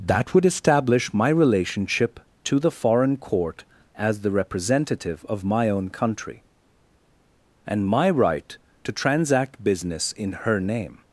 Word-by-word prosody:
That - - 0
would 185 0 +6
establish 145 -9 +3
my 110 +7 +3
relationship 115 - +2 0.3
to 140 - +2
the 165 +2 +2
foreign 130 +2 +2
court 85 -10 -4 0.3
as 105 0 -1
the 105 0 -1
representative 100 - -2
of 105 -3 -5
my 110 +3 +1
own 100 -2 -2
country, 110 +2 -5 1.2
and 105 -1 -2
my 175 - +3
right 190 - +1 0.3
to - - -5
transact 135 -2 0
business 90 -5 -1
in 100 -3 -6
her 110 -3 +1
name. 110 +4 -5
110 Hz, 135 wpm, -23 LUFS, 100-135 Hz, 1.2 s, would